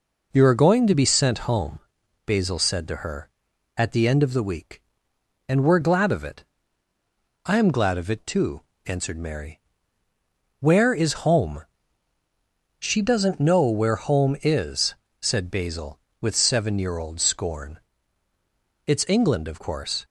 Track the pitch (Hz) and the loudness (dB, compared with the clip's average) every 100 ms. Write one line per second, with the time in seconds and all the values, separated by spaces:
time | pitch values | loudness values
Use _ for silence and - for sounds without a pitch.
0 | _ _ _ 135 135 120 151 240 233 156 | _ _ _ 4 6 6 4 6 4 2
1 | 131 - 135 113 - 113 80 - _ _ | 2 2 0 -2 -2 -2 -4 -10 _ _
2 | _ _ - 101 92 85 - 92 80 80 | _ _ -2 -2 -2 -4 -2 -4 -6 -8
3 | 82 71 - _ _ _ _ - 117 120 | -8 -10 -14 _ _ _ _ -2 0 2
4 | 113 139 143 127 101 82 _ - _ _ | 2 4 2 0 -4 -6 _ -20 _ _
5 | _ _ _ _ - 135 139 180 160 180 | _ _ _ _ -2 2 4 4 4 2
6 | 208 95 71 - _ _ _ _ _ _ | 2 -2 -6 -14 _ _ _ _ _ _
7 | _ _ _ _ - 214 208 117 98 90 | _ _ _ _ -2 2 2 2 0 0
8 | 87 110 - 196 135 69 _ _ - 90 | -4 -6 -4 -2 -2 -4 _ _ -8 -6
9 | - 82 82 76 73 - _ _ _ _ | -6 -8 -8 -8 -12 -18 _ _ _ _
10 | _ _ _ _ _ _ 143 185 247 202 | _ _ _ _ _ _ 4 4 4 2
11 | 160 - 156 165 85 73 - _ _ _ | -2 0 2 2 0 -8 -14 _ _ _
12 | _ _ _ _ _ _ _ _ - 214 | _ _ _ _ _ _ _ _ -4 -2
13 | 202 233 190 - 147 180 131 107 113 113 | 0 2 0 2 2 4 2 2 0 0
14 | - 143 135 147 151 147 76 67 - - | 0 0 2 0 0 0 -2 -4 -4 -6
15 | _ _ - 104 90 101 87 82 76 - | _ _ -4 -4 -4 -4 -4 -6 -10 -14
16 | _ _ 113 - - 123 107 101 92 85 | _ _ -4 0 0 0 -2 -2 -4 -6
17 | 80 80 - - 90 78 71 78 _ _ | -8 -2 -2 -2 -6 -6 -12 -16 _ _
18 | _ _ _ _ _ _ _ _ - 143 | _ _ _ _ _ _ _ _ -4 -2
19 | - 208 208 95 82 78 - 73 - - | 0 2 2 0 -4 -8 -8 -8 -6 -8
20 | - | -6